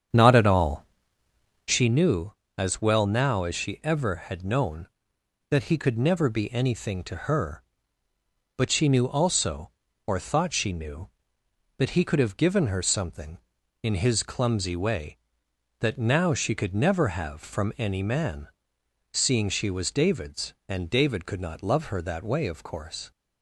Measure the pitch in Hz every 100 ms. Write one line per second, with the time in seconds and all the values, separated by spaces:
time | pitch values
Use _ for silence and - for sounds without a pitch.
0 | _ 117 117 123 104 92 78 73 _ _
1 | _ _ _ _ _ _ - - 120 127
2 | 175 92 101 _ _ - 95 - 107 110
3 | 104 110 139 104 87 87 - - 147 156
4 | 120 90 - 90 92 127 104 78 85 _
5 | _ _ _ _ _ 143 - 160 139 113
6 | 143 180 143 110 104 120 131 113 - 92
7 | - 87 - 151 82 73 _ _ _ _
8 | _ _ _ _ _ - 131 - 151 131
9 | 123 143 180 - 98 73 82 _ _ _
10 | - 92 - 147 175 - 104 87 76 71
11 | 95 _ _ _ _ _ _ - 135 175
12 | 175 147 117 - 165 202 131 92 - -
13 | 87 - 78 87 _ _ _ _ 113 98
14 | 120 110 - - 120 113 90 87 104 101
15 | 76 - _ _ _ _ _ _ 113 120
16 | 113 147 180 127 - 113 101 98 156 185
17 | 127 87 78 73 - - 101 - 107 95
18 | 101 135 147 73 71 _ _ _ _ _
19 | _ - - 123 104 - 104 92 90 -
20 | 175 139 73 - - _ - 95 85 123
21 | 151 101 - 95 87 80 95 147 156 95
22 | 85 82 101 143 117 80 - 82 80 -
23 | - _ _ _